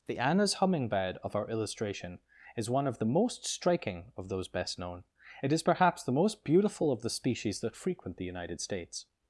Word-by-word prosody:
The - - -4
Anna's 190 +11 +4
Hummingbird 120 - +1
of - - -7
our 105 0 -1
illustration 105 -5 -4 0.4
is 115 0 -3
one 135 +3 +2
of 125 -4 -2
the 110 - -2
most 235 - +2
striking 110 - 0
of 95 0 -10
those 95 -1 -4
best 90 -1 -4
known. 90 0 -9 0.4
It 135 +3 +1
is 160 +1 +3
perhaps 175 +1 +4
the 130 - -1
most 205 +10 +2
beautiful 180 -1 +4
of 115 -3 -3
the 115 - -3
species 110 -6 -1
that 115 -1 -5
frequent 175 - -5
the 95 - -7
United 85 -3 -8
States. - - -6
120 Hz, 195 wpm, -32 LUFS, -, 0.4 s, Anna's